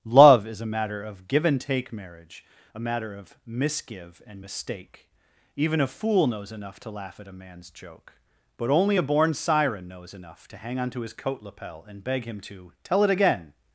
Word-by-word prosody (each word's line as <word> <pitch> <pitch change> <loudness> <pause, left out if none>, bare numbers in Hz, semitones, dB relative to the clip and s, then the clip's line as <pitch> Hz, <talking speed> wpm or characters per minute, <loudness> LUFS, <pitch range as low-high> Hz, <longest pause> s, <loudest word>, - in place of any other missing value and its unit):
Love 125 -1 +10
is 110 -2 -10
a 115 - -7
matter 110 -2 -4
of 100 -3 -13
give 150 - +1
and 140 -6 +2
take 130 -3 -4
marriage, 85 -6 -14 0.3
a 110 - -14
matter 115 -2 -4
of 100 -4 -17
misgive 115 - -5
and 100 -2 -16
mistake. 95 0 -10 0.5
Even 155 +1 0
a 140 - +2
fool 195 +3 +1
knows 105 -4 -5
enough 100 -3 -12
to 120 -3 -12
laugh 100 -3 -11
at 105 - -15
a 95 - -16
man's 90 -2 -17
joke 80 - -19 0.5
but 120 +3 -2
only 195 +7 +4
a 180 - +3
born 155 +3 +2
Siren 150 - 0
knows 90 0 -15
enough 90 -4 -18
to 110 - -16
hang 120 +5 -7
onto 125 -1 -5
his 115 -1 -9
coat 135 0 -7
lapel 100 0 -14
and 100 -1 -16
beg 130 +1 -3
him 115 -3 -10
to 90 -3 -16
"Tell 200 +3 +2
it 200 - +3
again!" 185 - +2
110 Hz, 200 wpm, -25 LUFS, 100-135 Hz, 0.5 s, Love